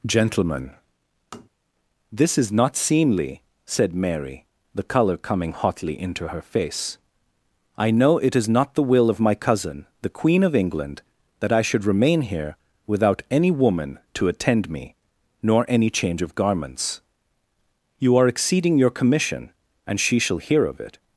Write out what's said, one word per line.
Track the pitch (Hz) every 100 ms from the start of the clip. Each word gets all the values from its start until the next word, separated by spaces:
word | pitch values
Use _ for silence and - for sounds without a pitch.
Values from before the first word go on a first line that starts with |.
"Gentlemen, | 110 113 110 - 87 69 65 - _ _ _ _ _ - _ _ _ _ _ _ _
this | 107 165 -
is | 113
not | 107 131 -
seemly," | - 139 156 92 69 69 _ _ -
said | - 101
Mary, | 87 92 80 67 67 _ _ _
the | 101
colour | - 131 107 87
coming | - 98 82
hotly | - 98 - 82 76
into | 92 87 82
her | 82
face. | - 113 78 - - - _ _ _ _ _ _ _ -
"I | 113
know | 113 135 170
it | 131
is | 131 110
not | 117 139
the | -
will | 135 127 117
of | 107
my | 110
cousin, | 104 - 107 85 73 - _
the | 98
Queen | - 156 180
of | 190
England, | 135 92 78 71 71 _ _ _ _
that | 107
I | 113
should | 110 117
remain | 101 98 135 170
here | 117 87 76 - _ _ -
without | 104 104 95 -
any | 135 180
woman | 147 127 87 71 67 _
to | - 92
attend | - - 117 85
me, | 78 64 _ _ _ _ _
nor | 110 110 120
any | 120 110
change | - 95 85
of | 87 -
garments. | 101 92 67 65 - - _ _ _ _ _ _ _ _ _ _
You | 127
are | 123 127
exceeding | 123 - 185 175 151
your | 127
commission, | - 120 151 - 64 62 _ _ _
and | - 101
she | - 120
shall | - 87
hear | - 151
of | 87 64
it." | 53 _ _